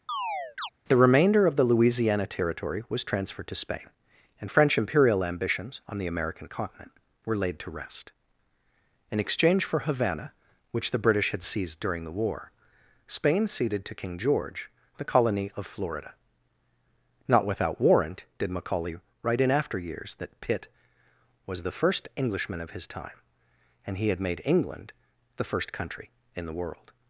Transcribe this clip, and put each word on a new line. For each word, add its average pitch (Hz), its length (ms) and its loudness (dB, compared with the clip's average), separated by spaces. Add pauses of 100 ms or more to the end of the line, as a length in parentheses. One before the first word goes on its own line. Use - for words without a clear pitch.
(880)
The 135 80 6
remainder 160 500 6
of 143 100 2
the 139 80 6
Louisiana 117 600 4
territory 87 640 -4
was - 140 -4
transferred 98 460 -4
to 95 60 -8
Spain - 340 -4 (500)
and 104 100 -8
French 147 300 4
imperial 113 460 4
ambitions 92 680 -4
on 104 80 -6
the 95 80 -2
American 82 420 -4
continent - 440 -10 (340)
were 110 120 0
laid 90 220 -2
to 85 120 -8
rest. - 400 -12 (1000)
In 107 100 0
exchange 175 460 4
for 151 140 0
Havana, 120 540 -2 (360)
which - 220 -2
the 117 80 0
British 104 320 4
had 92 100 -4
seized 90 380 -2
during 85 240 -2
the 80 80 -8
war, 98 400 -4 (560)
Spain 190 400 0
ceded 104 380 -2
to - 100 -10
King 90 240 -6
George 117 500 -2 (280)
the 139 80 -8
colony 101 500 4
of 101 100 -6
Florida. 82 480 -6 (1120)
Not 107 200 6
without 95 340 -2
warrant 101 440 4 (120)
did 95 140 -2
Macaulay 87 460 -4 (260)
write 120 180 2
in 131 80 4
after 135 300 0
years 85 360 -8
that - 240 -10
Pitt - 280 -4 (800)
"was 87 160 -6
the 90 100 -4
first - 420 0
Englishman 98 460 -2
of 85 100 -10
his 90 140 -8
time; - 340 -12 (680)
and 95 100 -4
he 107 120 2
had 92 100 0
made 90 260 -2
England 143 480 0 (440)
the - 60 -4
first - 280 -4
country - 400 -8 (240)
in 87 100 -6
the 80 80 -6
world." 85 380 -8 (180)